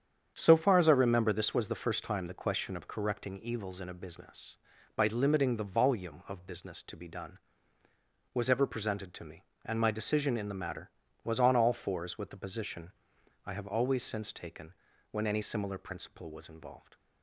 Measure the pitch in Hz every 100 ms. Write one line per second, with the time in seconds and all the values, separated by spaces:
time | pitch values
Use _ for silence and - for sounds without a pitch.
0 | _ _ _ - - 165 202 185 160 135
1 | 123 117 110 101 - 131 104 110 120 107
2 | - 101 87 - 110 98 - 90 - -
3 | 104 101 101 95 117 117 98 92 90 90
4 | 90 87 - - - - _ - _ -
5 | 107 113 139 151 131 113 101 113 131 113
6 | 90 - - 95 92 90 92 85 - 85
7 | 87 90 82 95 _ _ _ _ _ _
8 | _ _ _ 127 117 127 139 113 104 101
9 | 92 - 82 85 _ _ - 113 113 107
10 | - 151 139 120 104 98 87 80 - _
11 | _ _ 117 113 123 127 113 139 - 90
12 | 87 - 101 98 98 110 104 - 87 _
13 | _ _ _ _ - 95 98 110 127 131
14 | - 110 107 - 82 - 82 - _ _
15 | _ 107 107 107 - 110 101 95 - 90
16 | - - 85 78 - 80 73 69 _ _
17 | _ _